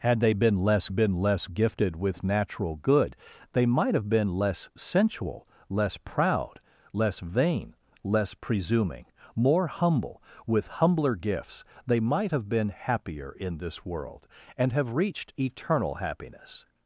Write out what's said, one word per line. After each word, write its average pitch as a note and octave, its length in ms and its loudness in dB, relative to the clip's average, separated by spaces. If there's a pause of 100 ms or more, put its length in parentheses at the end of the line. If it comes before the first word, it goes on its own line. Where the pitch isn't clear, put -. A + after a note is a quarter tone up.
Had A#2+ 180 2
they A2 140 4
been G2+ 300 4
less G#2 260 2
been F#2+ 320 2
less G2+ 280 0
gifted G2 480 0
with F#2 300 -2
natural G2 500 -2
good, C3 400 2 (380)
they B2 120 2
might E3 300 2
have G#2 140 -2
been G#2 260 2
less G2 420 -2
sensual, G2 720 -2 (220)
less G2+ 280 -2
proud, D3 640 -2 (340)
less G#2 260 -2
vain, F#2+ 560 -2 (280)
less G#2 300 0
presuming. F#2+ 720 0 (300)
More D3 320 2
humble, - 520 0 (280)
with A2 320 0
humbler D#3+ 360 4
gifts, F2+ 480 -4 (220)
they A#2+ 140 4
might D3 320 0
have A#2 180 -2
been A2 200 0
happier D#2 640 -6
in F2 260 -6
this E2+ 260 -8
world, D2 420 -8 (300)
and B2+ 160 0
have B2 220 -2
reached F3+ 440 -4
eternal B2+ 560 -2
happiness. - 680 -10 (200)